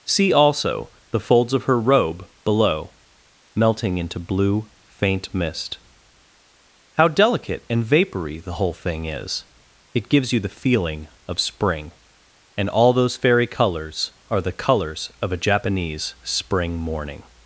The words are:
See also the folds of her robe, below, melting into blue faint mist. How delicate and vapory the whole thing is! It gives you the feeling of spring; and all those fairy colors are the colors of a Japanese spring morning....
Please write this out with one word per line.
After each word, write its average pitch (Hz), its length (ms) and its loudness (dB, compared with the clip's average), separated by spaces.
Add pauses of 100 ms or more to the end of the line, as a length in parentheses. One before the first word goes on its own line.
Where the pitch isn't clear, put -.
See 196 280 2
also 143 560 2 (220)
the 113 80 0
folds 120 340 4
of 127 120 -2
her 127 140 2
robe, 98 480 2 (160)
below, 98 480 0 (640)
melting 110 420 2
into 87 220 -4
blue 98 480 0 (180)
faint 95 480 -2
mist. 85 460 -6 (1120)
How 160 140 4
delicate 190 640 0
and 117 140 0
vapory 110 560 0
the 87 140 -10
whole 87 200 -2
thing 80 320 -6
is! 73 400 -8 (480)
It 113 160 -4
gives 135 220 2
you 120 80 2
the 98 100 -4
feeling 82 580 -2 (200)
of 85 120 -6
spring; 78 520 -2 (680)
and 98 120 -2
all 120 240 4
those 123 240 0
fairy 120 300 2
colors 80 640 -4 (180)
are 104 120 0
the - 100 -4
colors 87 600 -2 (100)
of 98 100 -4
a 92 60 -2
Japanese 92 880 -2
spring 85 540 -4
morning.... 78 460 -6 (220)